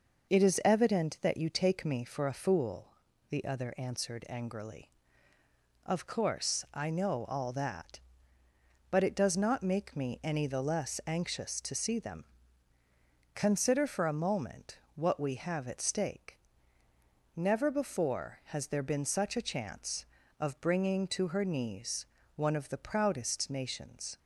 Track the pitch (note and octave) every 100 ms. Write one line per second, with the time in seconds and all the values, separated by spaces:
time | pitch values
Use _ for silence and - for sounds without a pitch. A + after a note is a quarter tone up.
0 | _ _ _ F#3+ G3 - F#3+ G#3+ A#3 G3
1 | D#3+ - - - D#3+ - F#3 F#3+ D#3 B2+
2 | B2 - C#3 B2+ - F#3 A#2 F2+ - _
3 | _ _ _ D3 - C3 B2 - B2+ A#2+
4 | - A#2 - A#2+ A#2 A2+ G#2+ - - _
5 | _ _ _ _ _ _ _ _ - F#3
6 | - - G3+ F#2+ - - - C#3+ D3+ D#3+
7 | G3 C3 A2+ C#3 B2 B2+ C#3 F2 - -
8 | - - _ _ _ _ _ _ _ F#3+
9 | F#3+ - G3 F3 G#3+ C4 F#3 F#3+ - D3
10 | B2+ - D#3 D3+ D3 C3+ C#3 E3 C3 -
11 | - E3 F3 - - - - G#3+ - A3+
12 | G#2+ E2+ - _ _ _ _ _ _ _
13 | _ _ _ - G#3 G3+ - C4 D4 -
14 | D#3+ D3+ F3 G#3 A2 C3+ - - _ -
15 | E3+ - C#3+ C3 F3 E3 B2 - - -
16 | F3 - - - _ _ _ _ _ _
17 | _ _ _ - F3+ A3 D4 C4+ C4 -
18 | D#3 G#2+ B1+ - - D3+ C3+ D3 C#3 C#3+
19 | C#3 - G3+ B3 - C#3 G#2 - - -
20 | - _ _ _ D3+ C3+ E3 F#3 F#3+ F#3+
21 | F#3 - F#3 F#3+ G3 D3 A#2+ F#2+ A#2+ -
22 | - _ _ - D3+ D3+ - C#3 - G#3+
23 | G#3 C#3+ A2+ - - C#3 C3 - - A2+
24 | - -